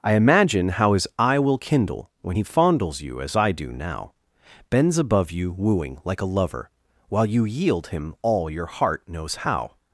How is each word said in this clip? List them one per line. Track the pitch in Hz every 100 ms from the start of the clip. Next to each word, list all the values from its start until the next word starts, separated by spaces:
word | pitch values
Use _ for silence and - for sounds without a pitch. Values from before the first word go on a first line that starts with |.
I | 107
imagine | 107 113 180 196 98 92
how | 92 104
his | 98 - -
eye | 120 139
will | 139 135
kindle | - 147 92 - - _
When | 92
he | 92
fondles | 101 - 175 156 90 73
you | 71 62
as | 73
I | 110 107
do | 80 69
now, | 62 82 50 - _ _ _ _ - _
Bends | 123 165 165
above | 131 104 85
you | 85 90
wooing | 92 104 98 71 67
like | 85 95
a | 95
lover, | 95 90 60 - _ _ _ _
While | 101
you | 110 117
yield | 110 127 185 90 -
him | 82 78 -
all | 113 104 80
your | 78 82
heart | - 120 78 -
knows | 82 80 -
how. | 160 85 57 _ _